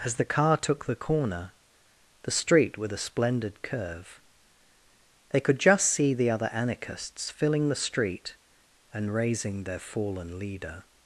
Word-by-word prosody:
As 125 -3 -2
the - - +1
car 155 +1 +4
took 145 -2 -1
the 125 - -2
corner 110 - -2 0.7
the - - -6
street - - +4
with 105 0 -5
a 100 - -6
splendid 120 -1 -2
curve, 85 +1 -8 1.1
they 140 - +3
could 135 0 +2
just 195 +5 +7
see 145 -4 +4
the 125 -1 +2
other 110 -1 0
anarchists 115 0 -5
filling 150 -1 +1
the 140 - 0
street - - -2 0.6
and 105 -1 -4
raising 110 -3 -2
their 95 -1 -7
fallen 95 -3 -6
leader. 100 -1 -10
115 Hz, 145 wpm, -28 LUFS, 100-140 Hz, 1.1 s, just